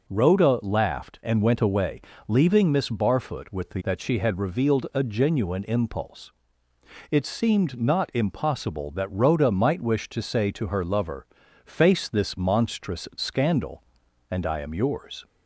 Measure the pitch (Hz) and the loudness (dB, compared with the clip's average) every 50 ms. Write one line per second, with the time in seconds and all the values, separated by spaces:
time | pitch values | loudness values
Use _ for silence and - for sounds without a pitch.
0 | _ _ 98 104 120 156 185 190 180 143 127 - - 98 101 107 110 92 71 64 | _ _ 0 4 6 6 6 6 4 4 4 2 0 -2 0 2 2 0 -2 -4
1 | - - - - - 113 113 110 101 117 120 - 113 104 95 101 95 80 - - | -8 -14 -20 -10 -4 0 2 4 4 4 2 4 2 2 2 2 0 -2 -4 -10
2 | - - - - - - 107 127 156 175 196 214 202 160 143 143 131 - 117 92 | -18 -20 -20 -18 -6 -2 2 2 4 4 4 4 4 4 2 2 0 -2 -4 0
3 | 107 113 127 127 - - - 65 - - - 95 87 _ - 98 - 95 92 - | 2 2 2 0 -2 -6 -10 -10 -10 -8 -6 -6 -6 _ -6 -4 -2 -2 -4 -4
4 | - - 127 104 101 113 95 87 101 92 87 123 135 143 143 135 - - - 135 | -2 -2 -2 0 0 -2 -2 -2 -4 -4 -2 0 2 2 2 0 -2 -4 -4 -4
5 | 139 117 101 110 131 156 170 139 104 85 90 95 101 - 113 120 120 113 - 87 | -4 -2 0 0 0 2 2 0 0 0 -2 -4 -2 -2 0 0 0 -2 -4 -8
6 | - - - - - - _ _ _ _ _ _ _ _ _ _ _ - - - | -8 -8 -14 -20 -20 -20 _ _ _ _ _ _ _ _ _ _ _ -20 -20 -20
7 | - - - 147 - - - - 233 226 214 208 185 143 131 123 117 123 160 190 | -8 0 0 0 0 -2 -6 -2 2 2 4 4 2 0 0 -2 0 2 2 0
8 | 175 - - 120 107 98 - - - 156 139 - - 107 78 76 71 73 76 95 | 0 -2 0 0 0 0 -2 -2 -2 -2 -2 -2 -4 -6 -6 -6 -8 -6 -6 -6
9 | 95 98 95 98 117 143 170 156 147 123 101 92 110 139 170 185 117 113 113 107 | -6 -4 0 2 4 4 4 4 2 2 2 2 2 2 0 0 0 -2 -2 -2
10 | - - - 117 107 - - 120 104 101 - - 113 90 98 98 87 85 98 104 | -2 -6 -8 -8 -6 -4 -2 -2 -2 -2 -2 -4 -6 -4 -2 -4 -2 0 -2 -2
11 | 95 80 71 67 - _ _ _ _ _ _ _ _ - - - 156 180 196 - | -2 -2 -8 -10 -12 _ _ _ _ _ _ _ _ -20 0 4 4 4 4 2
12 | - - - 104 98 - - - 90 92 98 113 117 - - - - - 90 - | -2 -2 0 0 0 0 -4 -2 0 2 2 2 0 -2 -4 -12 -8 -10 -10 -8
13 | - - - - - - - 131 135 160 175 127 - 64 - - _ _ _ _ | -10 -14 -10 -10 -10 -4 -2 0 0 2 0 0 -2 -4 -10 -16 _ _ _ _
14 | _ _ _ _ _ _ 92 92 87 82 78 78 73 76 78 87 117 143 147 - | _ _ _ _ _ _ -6 -4 -2 -2 -4 -4 -6 -6 -2 -2 -2 -2 -2 -6
15 | - - - - - _ _ _ _ | -10 -14 -18 -18 -18 _ _ _ _